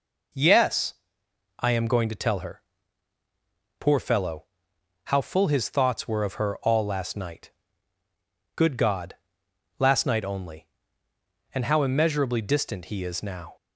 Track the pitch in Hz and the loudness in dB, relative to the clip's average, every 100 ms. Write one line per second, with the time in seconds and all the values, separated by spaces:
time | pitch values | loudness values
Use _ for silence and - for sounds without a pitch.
0 | _ _ _ 135 151 214 156 - - - | _ _ _ 0 6 6 6 0 -6 -10
1 | _ _ _ _ _ - 123 117 113 120 | _ _ _ _ _ -4 0 2 2 2
2 | 113 107 117 101 92 - _ _ _ _ | 2 -2 -2 -2 -4 -12 _ _ _ _
3 | _ _ _ _ _ _ _ _ - 143 | _ _ _ _ _ _ _ _ 2 2
4 | - 110 90 78 _ _ _ _ _ _ | 2 0 0 -6 _ _ _ _ _ _
5 | - 143 - 185 190 143 - - 127 123 | -2 -2 0 0 2 0 0 0 0 0
6 | - 107 104 - 104 101 117 113 104 95 | -4 -2 -2 -2 -4 0 0 0 0 -4
7 | 92 104 90 82 - _ _ _ _ _ | -6 -6 -8 -10 -20 _ _ _ _ _
8 | _ _ _ _ _ - 160 123 113 95 | _ _ _ _ _ 0 0 2 0 0
9 | 87 - _ _ _ _ _ _ 135 131 | -8 -16 _ _ _ _ _ _ 2 2
10 | 147 113 98 98 90 78 _ _ _ _ | 0 -2 -2 -6 -8 -12 _ _ _ _
11 | _ _ _ _ _ - 120 151 135 135 | _ _ _ _ _ -4 0 2 2 2
12 | 160 147 131 120 104 143 - 95 - 101 | 0 0 0 0 0 -2 -2 -8 -6 -4
13 | 90 87 104 90 85 - _ | -4 -4 -6 -8 -12 -18 _